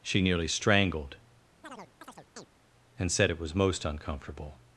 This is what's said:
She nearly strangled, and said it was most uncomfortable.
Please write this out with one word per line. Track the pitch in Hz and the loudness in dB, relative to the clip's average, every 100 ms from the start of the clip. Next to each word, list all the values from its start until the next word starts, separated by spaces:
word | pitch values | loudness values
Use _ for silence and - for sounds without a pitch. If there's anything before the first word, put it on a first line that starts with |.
She | - 101 | 0 2
nearly | 92 87 82 | 4 2 0
strangled, | - 113 101 95 80 71 - _ _ _ _ 311 240 180 _ 302 - - - 165 _ _ _ _ - | 0 4 6 4 -2 -8 -16 _ _ _ _ -20 -18 -20 _ -20 -20 -20 -20 -20 _ _ _ _ -6
and | 90 | -2
said | - 95 | 2 2
it | 82 | 2
was | 80 | -4
most | 87 98 90 | 2 2 0
uncomfortable. | 78 76 - 71 - 78 76 - _ | -6 -6 -8 -10 -10 -14 -14 -16 _